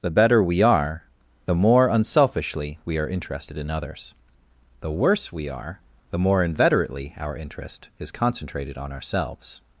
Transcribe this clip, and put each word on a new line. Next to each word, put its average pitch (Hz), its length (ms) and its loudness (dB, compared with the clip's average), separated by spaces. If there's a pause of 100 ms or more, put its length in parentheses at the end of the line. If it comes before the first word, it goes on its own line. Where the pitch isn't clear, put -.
The 87 80 -2
better 110 300 6
we 87 220 4
are, 80 400 2 (420)
the 92 80 0
more 113 340 6
unselfishly 90 960 0
we 82 120 -2
are 76 100 0
interested 78 480 -6
in 76 140 -6
others. 78 460 -8 (640)
The 80 120 -6
worse 143 400 0
we 76 160 -6
are, 69 320 -10 (300)
the 101 80 -4
more 92 260 4
inveterately 82 760 0
our 76 180 -6
interest - 520 -12 (100)
is - 100 -8
concentrated 69 680 -4
on 69 120 -8
ourselves. - 680 -6 (200)